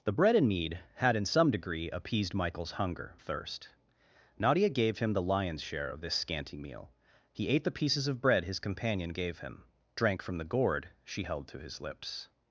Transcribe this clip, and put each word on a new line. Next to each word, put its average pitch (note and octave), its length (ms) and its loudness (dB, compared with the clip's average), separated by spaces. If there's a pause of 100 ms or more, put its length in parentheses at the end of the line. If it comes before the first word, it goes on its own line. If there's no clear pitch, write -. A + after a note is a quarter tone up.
The G#2+ 80 2
bread F#3 240 6
and E3+ 120 6
mead F2 320 0 (160)
had B2 200 4
in G#2 100 0
some D#3+ 260 4
degree E2 400 -2
appeased F#2+ 420 0
Michael's E2+ 380 -2
hunger - 480 -4
thirst. - 500 -8 (720)
Nadia D#3 300 4
gave A2+ 300 2
him A2 140 2
the G2 80 2
lion's F2+ 400 0
share C#2+ 280 -4
of D2 100 -8
this D#2+ 160 -4
scanty D2+ 400 -4
meal. C#2 360 -12 (420)
He G#2+ 160 -2
ate D3 160 2
the E3+ 60 2
pieces C#3 360 0
of C3 140 -2
bread G#2+ 240 4
his F#2 160 -4
companion G2 500 -2
gave F2 300 -4
him, - 240 -10 (320)
drank G2+ 260 0
from F#2 160 -4
the D#2+ 60 -4
gourd E2 460 0 (140)
she - 200 -6
held D2 240 -6
to - 100 -14
his D2 220 -12
lips. - 480 -10 (220)